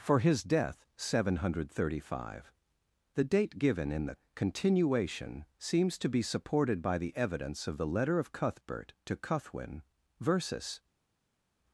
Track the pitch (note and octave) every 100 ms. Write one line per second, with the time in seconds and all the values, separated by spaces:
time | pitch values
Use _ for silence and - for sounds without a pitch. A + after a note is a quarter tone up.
0 | - C#3+ D3+ C3 F#2 D#3 D#2+ - _ -
1 | - A#2+ G2 F2 F#2 E2 D2 - D#2+ D2+
2 | - C2 A1+ G#1+ - _ _ _ _ _
3 | _ - C#3 G3 G#3+ F#2+ C#3+ F#2 D2 D2+
4 | C#2+ C2 _ - G2 - G3 F#3 D#3+ B2+
5 | F#2 - - B1+ - _ - E3+ F3+ -
6 | C#3 B2 A2 G2+ - D3 C3 F#2+ F#2 F2+
7 | E2+ - A#2+ E2 C#2 D#2 - D2+ D#2 F#2
8 | C3+ F3 - - C3+ - - A#1 - _
9 | - G2 - D#3 - B1+ B1+ D2+ - _
10 | _ _ C3 F3+ - - - - _ _
11 | _ _ _ _ _ _ _